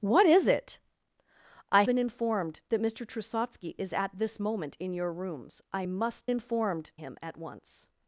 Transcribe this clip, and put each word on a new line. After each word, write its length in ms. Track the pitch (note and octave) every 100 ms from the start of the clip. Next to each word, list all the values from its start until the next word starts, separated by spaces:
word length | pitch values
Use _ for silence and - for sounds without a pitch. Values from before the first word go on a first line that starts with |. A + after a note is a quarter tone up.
"What 240 | G3 C#4
is 220 | G4 F4+ B3
it?" 320 | B2+ - - _ _ _ _ _ _ - - -
"I 120 | G3+
been 140 | G#3 B3
informed 640 | A#3+ - A#3 G#3+ E3 D#3 _
that 120 | G#3+
Mister 240 | A3+ A3
Trusotsky 720 | A#3 A#3 G#3+ A3+ A#3+ - F3 -
is 140 | F#3+
at 180 | - G3
this 280 | F#3 G#3+ -
moment 360 | G#3 A3 D3 -
in 120 | F#3
your 200 | F3+ F3
rooms. 500 | E3+ F#3 D3 - - _
I 140 | G3 F#3
must 460 | F#3 A#3 - -
informed 640 | B3 - A3+ G#3+ E3 D#3 -
him 180 | C#3 -
at 140 | E3 -
once." 500 | D#3+ G#2 - - - _